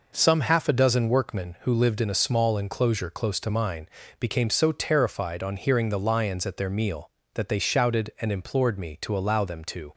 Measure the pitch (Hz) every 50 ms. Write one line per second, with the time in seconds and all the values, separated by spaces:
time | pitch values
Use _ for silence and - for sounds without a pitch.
0 | _ _ - - - 160 160 160 123 - 160 165 - - 135 123 131 131 110 123
1 | 117 113 120 131 127 - - 101 90 90 87 - - 127 120 113 120 120 110 104
2 | 117 104 98 - - - 123 117 113 113 110 104 104 98 - - 127 120 110 -
3 | 92 82 _ - - 107 95 - - 110 107 113 113 98 85 80 78 - - -
4 | - - - _ - 113 - - 120 110 - - 160 160 156 - - - 156 151
5 | 127 110 - - 95 85 85 90 98 95 101 92 - 139 131 120 113 110 101 98
6 | 98 110 113 113 110 101 92 92 - 98 - - 98 95 98 104 113 104 85 73
7 | - _ _ _ _ _ _ - 104 - 113 101 - - - 139 123 123 117 113
8 | 107 - _ - - 107 104 92 - - - 135 131 120 107 95 90 80 78 -
9 | - - 107 98 95 104 110 110 104 90 85 80 80 - - 90 78 73 -